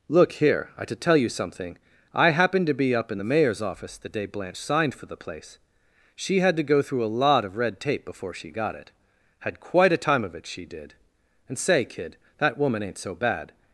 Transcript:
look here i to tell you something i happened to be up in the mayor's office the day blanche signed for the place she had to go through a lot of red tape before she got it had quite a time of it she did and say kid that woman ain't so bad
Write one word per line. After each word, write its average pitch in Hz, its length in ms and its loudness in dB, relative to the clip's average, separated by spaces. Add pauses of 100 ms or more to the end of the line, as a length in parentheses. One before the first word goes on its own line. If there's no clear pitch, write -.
look 170 240 6
here 117 440 0
i 101 80 -8
to 117 100 -8
tell 170 200 2
you 123 140 4
something 90 480 -8 (340)
i 160 200 4
happened 185 340 2
to 147 80 0
be 131 220 0
up 113 160 -4
in 98 80 -6
the 101 120 -6
mayor's 131 300 2
office 92 380 -8
the - 100 -14
day 104 160 -6
blanche 95 320 -8
signed 147 380 -2
for - 100 -16
the 82 140 -14
place - 400 -14 (580)
she 190 240 0
had 180 160 4
to 160 80 -2
go 143 180 4
through 127 220 -2
a 110 120 -2
lot 131 280 4
of 95 140 -8
red 113 240 -2
tape 139 240 -4
before 90 260 -10
she - 180 -14
got 95 260 -6
it 73 160 -20 (480)
had - 200 -8
quite 180 320 4
a 160 60 2
time 135 260 2
of 87 100 -8
it 82 120 -14
she - 200 -12
did 73 280 -14 (540)
and 127 100 -8
say 147 280 2
kid - 320 -12 (200)
that 147 180 0
woman 131 260 0
ain't 92 160 -8
so 98 160 -10
bad 87 380 -2 (220)